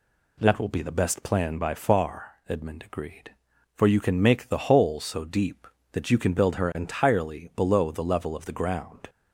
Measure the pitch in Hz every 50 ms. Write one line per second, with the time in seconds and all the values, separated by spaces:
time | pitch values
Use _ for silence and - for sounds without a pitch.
0 | _ _ _ _ _ _ _ _ 110 107 107 - 110 101 - 87 76 87 82 90
1 | 90 85 - - _ - 110 95 87 80 80 80 82 78 76 - - - 107 98
2 | 87 73 - - - - _ _ _ - - 80 76 78 78 80 - - - -
3 | 73 73 - - _ - _ _ _ _ _ _ _ _ _ - 107 104 104 104
4 | - 104 92 90 98 117 123 - - _ - 80 - - 131 143 104 78 78 73
5 | - - - 90 78 80 87 101 101 85 - _ - - _ _ _ _ - 95
6 | 87 - 120 117 - 95 90 92 101 95 90 - 92 87 85 - 87 85 - -
7 | - 139 123 90 80 78 78 78 82 85 _ - 95 90 101 101 85 78 76 82
8 | 82 87 92 85 - 80 78 76 - - 80 - 87 90 92 82 71 - - -
9 | - - _ _ _ _